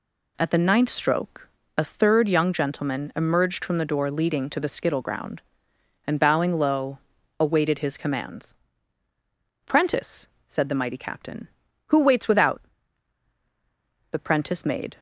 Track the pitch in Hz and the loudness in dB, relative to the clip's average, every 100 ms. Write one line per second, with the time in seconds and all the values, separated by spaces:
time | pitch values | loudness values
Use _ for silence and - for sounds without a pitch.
0 | _ _ _ _ 165 170 175 220 247 - | _ _ _ _ 0 2 4 4 2 0
1 | - - - - - _ _ - 156 _ | 0 0 -4 -16 -20 _ _ -4 -4 _
2 | 214 226 214 175 180 175 143 - 143 135 | 4 4 4 2 2 0 -2 -2 -4 -4
3 | 147 - 160 170 180 185 - 170 156 147 | -6 -2 0 2 0 -2 -4 -2 0 -2
4 | 143 143 165 151 135 - 147 - 170 139 | -2 -2 -2 -2 -4 -6 -6 -4 -2 -2
5 | - 104 - - _ _ _ _ _ _ | -4 -8 -8 -12 _ _ _ _ _ _
6 | - 147 147 156 175 170 143 135 135 139 | -6 2 4 4 0 0 0 0 -6 -10
7 | _ _ _ _ 151 156 151 147 143 - | _ _ _ _ 0 2 2 0 -4 -4
8 | 147 135 - - - _ _ _ _ _ | -4 -4 -6 -14 -18 _ _ _ _ _
9 | _ _ _ _ _ _ - 285 359 - | _ _ _ _ _ _ 0 2 2 -2
10 | - - - _ _ - 139 139 127 127 | -4 -12 -14 _ _ -4 -2 -2 -2 -4
11 | - - - - - _ _ _ _ 311 | -10 -10 -12 -12 -14 _ _ _ _ 4
12 | 277 254 - 202 147 - _ _ _ _ | 4 2 2 4 4 0 _ _ _ _
13 | _ _ _ _ _ _ _ _ _ _ | _ _ _ _ _ _ _ _ _ _
14 | _ 156 - 156 151 180 151 - - - | _ -8 0 0 0 -4 -2 -4 -8 -12